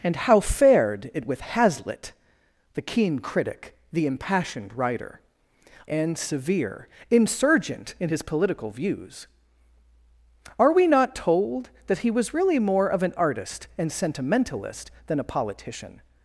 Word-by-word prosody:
And 175 -1 0
how 220 +2 +6
fared 190 - +4
it 155 - -6
with 135 -2 -4
Hazlitt, 220 - 0 0.6
the - - -6
keen 200 - 0
critic, - - -5
the 160 -2 0
impassioned 135 - -4
writer,' 125 -3 -4 0.6
and 155 +2 -2
severe, 155 +6 -3 0.2
insurgent 235 +7 +3
in 175 -3 -3
his 160 -2 -2
political 155 - -2
views'? - - -7 1.3
Are 285 - +7
we 365 +1 +6
not 265 -6 +4
told 195 +9 0 0.2
that 195 - +1
he 235 - 0
was 235 0 -1
really 340 -3 +2
more 195 -2 +2
of 195 -1 -1
an 185 -2 0
artist 160 -6 -3
and 165 -4 -3
sentimentalist 150 - -3 0.2
than - - -1
a - - -5
politician - - -7
185 Hz, 135 wpm, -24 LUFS, 150-235 Hz, 1.3 s, Are